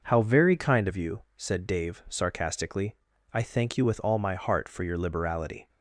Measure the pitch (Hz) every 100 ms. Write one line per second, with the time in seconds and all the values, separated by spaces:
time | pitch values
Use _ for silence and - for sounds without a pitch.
0 | - 120 110 135 175 175 - 123 98 92
1 | 82 - _ _ - 92 92 90 82 85
2 | - - 90 - 82 - 82 98 101 -
3 | _ _ _ 113 113 - 120 - 123 107
4 | 107 110 101 92 - 90 - - 90 87
5 | 87 82 85 82 78 - - _